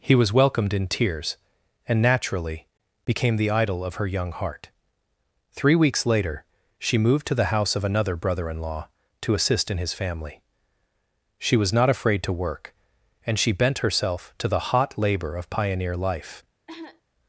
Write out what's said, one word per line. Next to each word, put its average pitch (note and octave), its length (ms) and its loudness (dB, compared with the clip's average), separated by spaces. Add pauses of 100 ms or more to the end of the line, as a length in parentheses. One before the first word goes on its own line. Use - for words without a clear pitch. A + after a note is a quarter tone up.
He C3+ 120 6
was A2+ 180 4
welcomed A#2+ 400 4
in G2 140 0
tears, E2+ 500 -2 (480)
and A2 160 2
naturally F2+ 640 0 (400)
became A#2 320 0
the G#2 140 2
idol G2+ 340 0
of F#2 100 -6
her G#2 120 -4
young F2+ 240 -4
heart. - 380 -8 (840)
Three C#3+ 220 4
weeks D#3+ 320 2
later, F#2+ 360 0 (360)
she - 180 0
moved A#2 300 4
to C#3 80 0
the A2+ 160 2
house G#2+ 240 0
of G2 80 0
another G2 320 0
brother F2 340 -2
in D#2+ 100 -6
law D#2+ 280 -6 (340)
to A2 140 0
assist - 340 0
in G2+ 80 -2
his F2 160 -4
family. E2 480 -8 (960)
She - 180 0
was G#2 160 2
not A#2+ 180 4
afraid G#2+ 340 0
to F#2+ 100 -2
work, E2+ 400 -6 (540)
and A2 100 0
she - 140 0
bent A2+ 280 0
herself F#2+ 600 -2
to - 80 -2
the F#2 260 0
hot C3 240 0
labor F#2+ 380 0
of F2 160 -8
pioneer F#2 440 -2
life. F2+ 480 -6 (840)